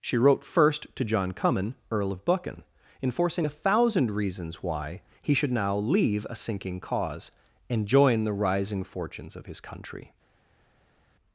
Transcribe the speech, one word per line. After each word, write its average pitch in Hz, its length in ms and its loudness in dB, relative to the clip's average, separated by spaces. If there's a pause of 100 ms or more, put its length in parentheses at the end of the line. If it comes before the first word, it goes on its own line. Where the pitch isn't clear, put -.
She - 160 -2
wrote 127 260 6
first - 520 2
to 131 100 -2
John 101 260 0
Cummin, 113 440 0 (160)
Earl 101 200 0
of 92 140 -8
Buchan, - 380 0 (400)
enforcing 165 420 0
a 151 60 0
thousand 196 640 2
reasons 95 520 -4
why 80 380 -4 (200)
he 147 140 0
should 135 160 0
now 101 260 0
leave 107 520 2
a 113 80 -8
sinking 98 420 -4
cause 87 540 -4 (360)
and 110 180 0
join 120 380 4
the 107 80 0
rising 98 520 0
fortunes 82 500 -8
of - 120 -12
his 82 140 -10
country. - 520 -14 (1200)